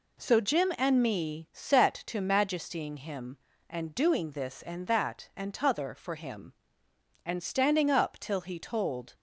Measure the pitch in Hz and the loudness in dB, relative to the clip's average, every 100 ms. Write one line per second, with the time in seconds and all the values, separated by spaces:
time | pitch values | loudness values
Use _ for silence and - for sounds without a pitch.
0 | _ _ - 233 202 311 370 - 269 262 | _ _ 4 4 6 2 2 2 2 4
1 | 233 202 156 156 160 - - 269 165 - | 4 0 -2 -6 -10 -16 2 6 6 2
2 | - 214 190 196 202 180 - 170 151 147 | -6 -4 2 2 2 -4 -6 -6 -6 -8
3 | 147 143 123 139 _ _ _ 170 160 151 | -8 -8 -10 -12 _ _ _ -6 -6 0
4 | 330 269 160 143 131 - - 175 180 226 | 2 2 0 -4 -6 -6 -10 -8 0 0
5 | 131 - - - 196 - 277 208 135 - | 0 -6 -16 -10 -8 0 0 0 -4 -6
6 | - 160 156 104 85 _ _ _ _ _ | -8 -8 -8 -10 -12 _ _ _ _ _
7 | _ _ - 180 - - 269 302 294 277 | _ _ -6 -6 -4 0 4 4 4 4
8 | 127 - - 196 180 170 - 220 180 123 | 2 -2 -4 -4 -4 -10 -4 -2 -2 -2
9 | 120 _ | -8 _